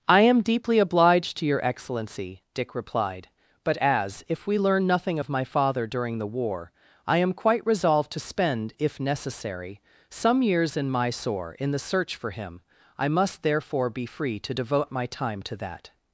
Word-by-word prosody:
"I 185 +3 +9
am 240 +2 +8
deeply 230 +1 +2
obliged 175 -2 +5
to 165 - -3
your 145 -2 +1
Excellency," 110 -7 -5
Dick - - -4
replied, 95 -2 -4 0.3
"but - - +1
as, 100 0 +1
if 165 +2 -5
we 205 +1 +2
learn 195 -1 +3
nothing 180 -2 +1
of 145 - -4
my 130 -2 -1
father 135 -3 +1
during 115 0 -4
the 105 0 -5
war, 95 -9 -4 0.3
I 165 - +3
am 180 +1 +2
quite 225 +1 +2
resolved 160 -9 +3
to 155 - -5
spend, 130 - -2
if 150 -1 -1
necessary, 110 -9 -5 0.3
some 240 +3 +3
years 165 - +2
in 140 -2 -1
Mysore 120 -9 -2
in 140 +1 -2
the 140 - -1
search 185 +5 -2
for 115 -3 -7
him, 90 -5 -11 0.4
I 140 +2 0
must 185 +3 +1
therefore 150 -4 0
be 120 +2 -6
free 120 -2 -5
to - - -5
devote 140 +3 -1
my 125 -2 -3
time 120 -5 -5
to - - -7
that." - - -11
140 Hz, 180 wpm, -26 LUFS, 115-175 Hz, 0.4 s, I